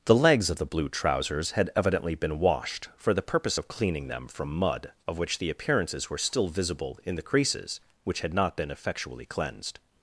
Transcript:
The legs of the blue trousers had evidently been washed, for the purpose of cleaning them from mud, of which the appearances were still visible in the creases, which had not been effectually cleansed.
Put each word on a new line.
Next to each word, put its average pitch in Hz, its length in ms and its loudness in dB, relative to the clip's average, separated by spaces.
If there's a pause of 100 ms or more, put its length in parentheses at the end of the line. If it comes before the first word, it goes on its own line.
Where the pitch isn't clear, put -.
The - 100 10
legs 127 340 6
of 80 80 -2
the 76 80 -2
blue 76 240 -2
trousers 73 600 0
had 92 240 2
evidently 90 400 2
been 78 240 -2
washed, 80 580 0
for - 160 0
the 92 80 2
purpose - 380 -2
of - 100 -4
cleaning 90 400 -2
them 62 220 -8
from 73 260 -4
mud, 82 380 0 (160)
of 82 100 -4
which 85 200 -2
the 87 100 -2
appearances 85 600 -2
were 73 80 -6
still 101 320 0
visible 85 560 -4
in 90 120 -2
the 80 60 -6
creases, - 580 0 (240)
which - 160 -2
had 82 120 -4
not 92 220 2
been 73 160 -2
effectually 64 540 -6
cleansed. - 560 -6 (220)